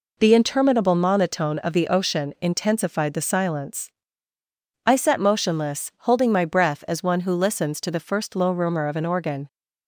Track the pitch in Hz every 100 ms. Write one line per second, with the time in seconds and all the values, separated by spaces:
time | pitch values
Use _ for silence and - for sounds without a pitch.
0 | _ _ 220 226 233 269 269 240 190 175
1 | 180 202 175 - 151 156 170 170 165 185
2 | 190 165 143 - 175 175 208 220 175 -
3 | 151 151 - 190 190 151 139 - - _
4 | _ _ _ _ _ _ _ _ - 262
5 | - - 202 214 - 160 147 143 - _
6 | - 247 247 202 170 185 170 147 - 165
7 | 180 180 180 175 196 - 151 151 - 165
8 | - 196 - 190 180 175 170 170 147 156
9 | 165 180 160 139 143 _ _ _